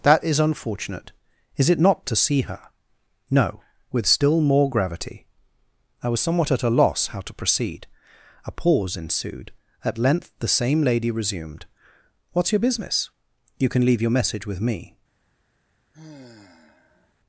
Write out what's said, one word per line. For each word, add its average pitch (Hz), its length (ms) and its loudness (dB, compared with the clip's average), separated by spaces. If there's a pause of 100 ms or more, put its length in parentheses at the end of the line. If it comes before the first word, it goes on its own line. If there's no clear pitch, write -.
"That 151 200 4
is 151 160 0
unfortunate. 120 720 -4 (460)
Is 139 120 2
it 175 100 4
not 180 260 4
to - 140 -4
see 143 260 0
her?" - 260 -10 (640)
"No;" 127 320 2 (300)
with 117 140 0
still 151 340 2
more 143 280 4
gravity. 92 580 -4 (760)
I 123 60 -2
was 117 120 0
somewhat 170 300 0
at 135 140 2
a 120 60 2
loss 117 380 2
how 101 140 -8
to - 120 -14
proceed. - 520 -4 (600)
A - 60 -8
pause 110 440 0
ensued. 80 560 -8 (320)
At 113 140 -2
length 135 420 0
the 113 80 -2
same 143 340 0
lady 117 280 0
resumed, 95 560 -6 (680)
"What's 180 200 0
your 208 80 2
business? - 500 -2 (480)
You 131 100 2
can 123 160 2
leave 120 180 4
your 117 140 2
message 117 300 -2
with 95 140 -6
me." 110 380 -4 (2250)